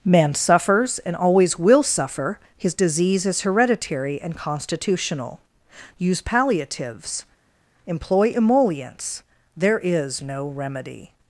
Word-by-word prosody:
Man 170 -7 +5
suffers 200 - +3
and 175 -2 -6
always 180 0 +4
will 245 +12 +7
suffer; 195 - -2 0.2
his 185 -4 -2
disease 180 +2 +1
is 185 -2 0
hereditary 195 - 0
and 170 -2 -9
constitutional. 160 - -4 0.6
Use 180 -1 -1
palliatives, 155 - -2 0.6
employ 190 +6 0
emollients; 225 - +1 0.3
there 205 +6 +2
is 155 -8 -2
no 140 0 -8
remedy." 135 -2 -10
180 Hz, 105 wpm, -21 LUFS, 145-200 Hz, 0.6 s, will